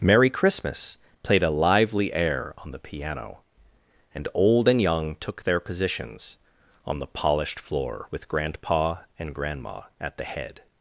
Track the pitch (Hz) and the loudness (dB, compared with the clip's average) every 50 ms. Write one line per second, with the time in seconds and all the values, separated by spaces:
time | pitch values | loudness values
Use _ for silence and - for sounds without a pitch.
0 | - 92 - 123 127 127 - - - 196 - - - 76 - - - - - _ | 6 8 8 8 6 4 4 2 2 2 2 2 -4 -6 -4 -4 -6 -8 -10 _
1 | _ _ _ _ - - 104 95 87 80 76 76 80 87 95 104 113 107 110 101 | _ _ _ _ 0 2 2 4 4 2 2 2 4 4 6 4 4 2 2 -2
2 | 101 - - 80 85 80 71 65 60 - - - - - 65 - - - - 73 | -2 0 0 0 0 0 0 -2 -6 -8 -12 -14 -14 -12 -12 -12 -14 -12 -10 -8
3 | 73 76 76 65 - 52 95 - _ _ _ _ - _ _ _ _ _ _ _ | -6 -6 -6 -8 -10 -12 -14 -18 _ _ _ _ -20 _ _ _ _ _ _ _
4 | _ _ _ 73 73 - - 87 95 107 117 120 113 123 127 123 104 87 82 80 | _ _ _ -8 -8 -4 0 4 6 6 6 6 6 4 4 4 4 2 2 2
5 | 80 78 78 _ - - - - - 95 90 87 - - 90 90 95 87 - - | 0 -4 -6 _ -8 -10 -10 -4 -2 0 0 0 -2 -4 -4 -2 -2 -2 -2 -4
6 | - 58 53 - - - - _ _ _ _ _ _ _ _ _ _ 78 76 71 | -6 -10 -10 -12 -12 -12 -12 _ _ _ _ _ _ _ _ _ _ -6 -6 -6
7 | 67 - _ - - 76 73 76 76 - - - - - 78 71 65 62 55 52 | -6 -8 _ -2 0 2 2 2 0 -4 -6 -12 -8 -4 -4 -2 -2 -4 -6 -10
8 | - - - - - _ - 78 76 78 78 - - - 85 80 80 82 82 - | -10 -8 -10 -10 -8 _ -4 -2 -2 -2 -6 -8 -2 0 0 2 2 0 -2 -6
9 | - _ _ - 85 76 69 - 71 76 76 131 60 52 50 - - - _ _ | -12 _ _ -10 -10 -8 -6 -6 -6 -6 -6 -8 -10 -12 -12 -12 -16 -18 _ _
10 | - 73 _ - 64 - - 76 64 - - - _ _ _ _ | -10 -10 _ -10 -12 -8 -8 -8 -10 -10 -14 -18 _ _ _ _